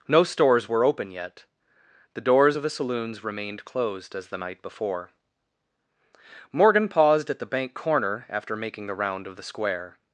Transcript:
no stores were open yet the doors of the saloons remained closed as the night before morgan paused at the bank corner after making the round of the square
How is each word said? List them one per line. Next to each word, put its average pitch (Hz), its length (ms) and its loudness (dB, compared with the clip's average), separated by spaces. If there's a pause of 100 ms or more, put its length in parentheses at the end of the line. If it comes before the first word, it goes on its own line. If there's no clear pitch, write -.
no 156 160 6
stores 127 440 2
were 113 160 0
open 113 280 0
yet 90 340 -12 (680)
the 110 100 -12
doors 139 320 6
of 147 60 -4
the 151 80 -4
saloons 117 520 -6
remained 104 440 -8
closed 101 500 -6
as 92 120 -10
the 95 100 -10
night 92 240 -10
before 90 500 -6 (1400)
morgan 208 360 6
paused 151 420 4
at 139 100 -6
the 120 60 -6
bank 127 280 -6
corner 120 560 -2
after 104 260 -6
making 107 320 -8
the 101 60 -6
round 95 340 -4
of 95 80 -12
the 95 80 -16
square 90 540 -6 (160)